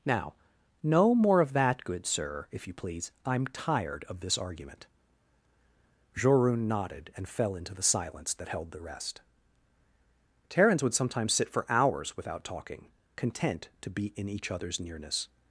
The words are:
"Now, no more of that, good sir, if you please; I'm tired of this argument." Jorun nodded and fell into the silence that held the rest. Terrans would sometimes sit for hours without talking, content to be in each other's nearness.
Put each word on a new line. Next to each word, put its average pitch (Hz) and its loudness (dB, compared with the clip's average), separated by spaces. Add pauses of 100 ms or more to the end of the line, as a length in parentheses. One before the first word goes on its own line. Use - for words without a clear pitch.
"Now, 101 0 (500)
no 175 6
more 208 6
of 139 2
that, 131 4
good 90 -4
sir, 73 -4
if - -10
you 95 -10
please; 85 -8 (120)
I'm 131 0
tired 98 -2
of 90 -10
this 92 0
argument." 80 -8 (1300)
Jorun 123 4
nodded 90 -4
and 98 -8
fell 104 -2
into 90 -10
the 92 -6
silence 82 -2
that 87 -8
held 80 -6
the 82 -12
rest. - -10 (1300)
Terrans 185 6
would 127 0
sometimes 120 0
sit - 0
for - -2
hours 117 2
without 85 -8
talking, - -10 (260)
content 117 -2 (120)
to 95 -8
be 101 -2
in 101 -4
each 101 -6
other's 90 -6
nearness. 80 -6 (240)